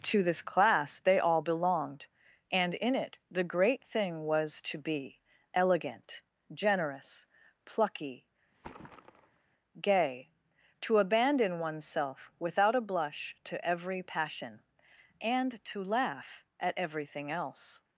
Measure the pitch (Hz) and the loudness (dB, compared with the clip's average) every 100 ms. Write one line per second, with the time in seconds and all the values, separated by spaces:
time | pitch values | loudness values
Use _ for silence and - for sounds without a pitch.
0 | - 214 175 160 - - 214 175 147 - | 2 2 2 0 0 4 6 4 0 0
1 | 185 190 170 165 156 165 180 170 139 143 | 2 4 4 2 2 0 2 0 -2 -10
2 | - _ _ _ _ 185 180 - 233 262 | -18 _ _ _ _ 0 0 0 0 0
3 | 151 - _ 180 175 175 196 269 _ 226 | -2 -10 _ -4 -2 4 4 2 _ -2
4 | 190 160 156 156 156 - - 165 147 151 | -2 -4 0 0 0 -4 -6 -8 -4 -4
5 | 135 _ _ _ _ 180 185 175 143 117 | -6 _ _ _ _ 2 4 2 0 -10
6 | - - _ _ _ 151 208 190 151 135 | -16 -18 _ _ _ -2 0 2 0 -6
7 | - - - _ _ _ - - 208 - | -8 -8 -10 _ _ _ -8 0 0 0
8 | 143 123 _ _ _ _ - - - - | -10 -10 _ _ _ _ -20 -18 -20 -20
9 | - _ _ _ _ _ _ 165 202 196 | -20 _ _ _ _ _ _ -4 2 4
10 | 147 127 - _ _ _ _ _ - 220 | 4 -2 -16 _ _ _ _ _ 2 4
11 | 190 220 254 285 202 170 165 156 151 165 | 6 4 4 4 2 0 -4 -4 -4 -2
12 | 139 131 - _ 170 180 208 247 208 185 | -2 -4 -20 _ -2 4 4 4 0 -2
13 | 147 - - - - 180 - 175 180 185 | -2 -6 -12 -12 -10 -6 -2 -2 -4 -8
14 | - 170 156 - 123 107 _ _ _ - | -6 -4 -4 -6 -12 -14 _ _ _ -20
15 | _ _ 220 254 262 240 - 208 185 226 | _ _ -2 0 -2 -6 -10 -8 -2 0
16 | 254 135 - - _ _ 180 - 175 156 | 0 -4 -12 -20 _ _ -4 -2 -4 -4
17 | 143 147 143 165 143 - - - _ | -6 -8 -6 -4 -6 -6 -10 -10 _